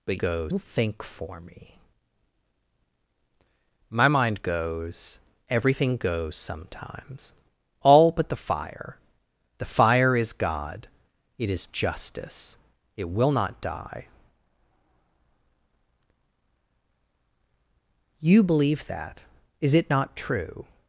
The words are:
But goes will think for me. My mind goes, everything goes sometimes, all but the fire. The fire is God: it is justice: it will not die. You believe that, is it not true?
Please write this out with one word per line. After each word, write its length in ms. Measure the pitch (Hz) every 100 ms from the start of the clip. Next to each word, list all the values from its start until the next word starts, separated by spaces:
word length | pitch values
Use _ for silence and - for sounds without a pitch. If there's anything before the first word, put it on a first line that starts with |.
But 120 | - 92
goes 380 | 90 82 80
will 100 | 196
think 480 | - - 113 107
for 360 | - - 82 90
me. 400 | 85 - - - _ _ _ _ _ _ _ _ _ _ _ _ _ _ _ _ _ _ _ _ _
My 180 | 113 135
mind 340 | 147 117 104
goes, 800 | - 85 82 82 82 - - - _ _ _
everything 480 | 120 131 131 131 123
goes 380 | 92 85 80 -
sometimes, 960 | - 82 87 - - - - 131 - _ _ _ _ _
all 300 | 139 147 165
but 180 | 165 156
the 60 | 135
fire. 600 | - 78 78 - - - _ _ _ _ _ _
The 80 | -
fire 500 | - 113 127 131 123
is 160 | 110
God: 560 | - 90 78 73 98 - _ _ _ _ -
it 120 | 110
is 160 | 92 -
justice: 880 | - 92 - - - - - - - _ _ _ -
it 140 | 87
will 220 | 95 135
not 300 | 135 98 -
die. 460 | - 78 - - - _ _ _ _ _ _ _ _ _ _ _ _ _ _ _ _ _ _ _ _ _ _ _ _ _ _ _ _ _ _ _ _ _ _ _ _ _ _ _ _ _
You 240 | 156 208
believe 420 | 185 156 143 151 -
that, 380 | 82 78 - - _ _ _
is 120 | 143
it 160 | 156 -
not 260 | 139 135 -
true? 540 | - 117 73 - - _